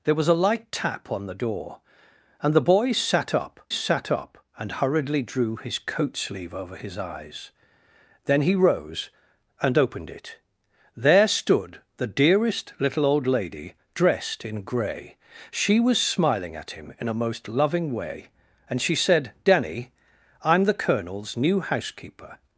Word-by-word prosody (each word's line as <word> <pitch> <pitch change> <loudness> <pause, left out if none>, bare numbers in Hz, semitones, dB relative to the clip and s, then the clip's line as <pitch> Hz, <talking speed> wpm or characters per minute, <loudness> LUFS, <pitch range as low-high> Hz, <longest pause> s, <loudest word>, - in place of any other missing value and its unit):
There 155 - +2
was 155 -1 0
a 170 - +7
light 215 +6 +1
tap - - -4
on 100 0 -5
the 90 - -9
door 110 +2 -6 0.6
and 150 +1 +1
the 155 - +4
boy 210 +8 +5
sat 235 0 +1
up - - -3
sat - - -1
up - - -4 0.2
and - - -8
hurriedly 145 0 0
drew 120 -3 -2
his - - -5
coat - - -4
sleeve 90 -3 -6
over 95 0 -9
his 100 -3 -11
eyes. 80 -6 -10 0.8
Then 140 +1 +4
he 185 +7 +3
rose 185 -1 +1 0.5
and - - +1
opened - - +1
it. 455 0 -14 0.6
There 205 +2 +7
stood - - +1 0.2
the - - -3
dearest 190 - +2
little 140 +2 0
old 140 -1 +2
lady, 95 -12 -2 0.2
dressed - - 0
in 110 -2 -7
gray. 115 +1 -5 0.3
She 210 +3 +3
was 245 -2 +4
smiling 110 - +1
at - - -10
him - - -15
in 120 - -4
a 110 - -2
most 115 -1 -4
loving 150 +5 0
way 110 - -7 0.4
and 125 0 -2
she 170 - +2
said: 155 -6 +3
"Danny, 130 - +2 0.5
I'm 165 +4 +5
the 205 0 +2
Colonel's 100 +5 -2
new 170 +11 +2
housekeeper. 175 - -7
140 Hz, 155 wpm, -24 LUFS, 110-180 Hz, 0.8 s, a